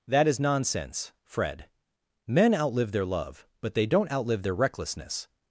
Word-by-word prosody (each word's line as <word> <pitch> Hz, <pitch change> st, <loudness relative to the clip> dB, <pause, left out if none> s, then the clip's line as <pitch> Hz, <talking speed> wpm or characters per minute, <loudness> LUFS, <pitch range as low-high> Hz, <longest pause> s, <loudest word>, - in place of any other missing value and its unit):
"That 140 Hz, +5 st, +5 dB
is 150 Hz, -3 st, +3 dB
nonsense, 140 Hz, -2 st, 0 dB
Fred. -, -, -5 dB, 0.6 s
Men 210 Hz, -, +6 dB
outlive 125 Hz, -, 0 dB
their 100 Hz, -3 st, 0 dB
love, 90 Hz, -1 st, -6 dB
but -, -, -6 dB
they 110 Hz, -1 st, +3 dB
don't 190 Hz, -, +3 dB
outlive 120 Hz, -6 st, -1 dB
their 95 Hz, -1 st, -2 dB
recklessness." -, -, -2 dB
125 Hz, 155 wpm, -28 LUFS, 110-145 Hz, 0.6 s, Men